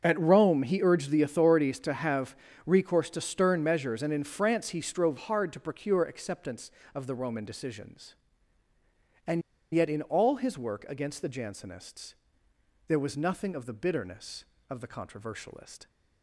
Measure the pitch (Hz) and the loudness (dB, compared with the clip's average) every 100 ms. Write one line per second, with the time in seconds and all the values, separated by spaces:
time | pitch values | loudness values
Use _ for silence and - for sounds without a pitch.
0 | 170 165 160 196 208 147 127 190 185 175 | 2 4 8 8 8 4 2 2 4 4
1 | 139 151 147 175 165 165 139 127 160 139 | 4 2 4 4 6 6 4 -2 -6 -2
2 | 160 139 131 - - - - 190 185 175 | -2 -2 -4 -12 -20 -14 2 2 4 0
3 | 151 165 - - 185 180 151 165 131 113 | 0 -8 -8 2 2 4 2 0 -2 -4
4 | 151 147 143 - 208 226 - 175 - - | -2 -2 -4 0 0 0 -2 -6 -6 0
5 | 170 127 - 214 185 139 - - 214 185 | 0 0 -4 -2 -2 -6 -10 -8 0 2
6 | 156 - - 170 143 117 - _ - 139 | 2 -4 -8 -6 -8 -10 -14 _ -12 -10
7 | 131 123 127 113 107 107 135 101 - - | -6 -4 -4 -4 -8 -8 -10 -10 -14 -18
8 | - _ _ _ _ _ _ _ _ _ | -20 _ _ _ _ _ _ _ _ _
9 | _ _ - 170 - _ _ 165 160 151 | _ _ -4 -4 -4 _ _ 2 2 0
10 | - 160 233 285 247 - 120 104 - 143 | 0 2 4 2 -2 -4 -6 -6 -8 -6
11 | 147 - 160 127 110 95 98 90 - - | -6 -4 -8 -6 -8 -10 -14 -14 -16 -18
12 | - _ _ _ _ _ _ _ _ 156 | -20 _ _ _ _ _ _ _ _ -2
13 | 139 143 170 185 202 156 120 107 180 156 | 0 -2 -2 -2 -6 -6 -10 -4 -4 -2
14 | 92 - - - _ _ _ 127 117 - | -6 -12 -14 -16 _ _ _ -12 -10 -12
15 | 92 101 113 104 - - - - - _ | -12 -10 -10 -10 -12 -16 -18 -20 -20 _
16 | _ _ | _ _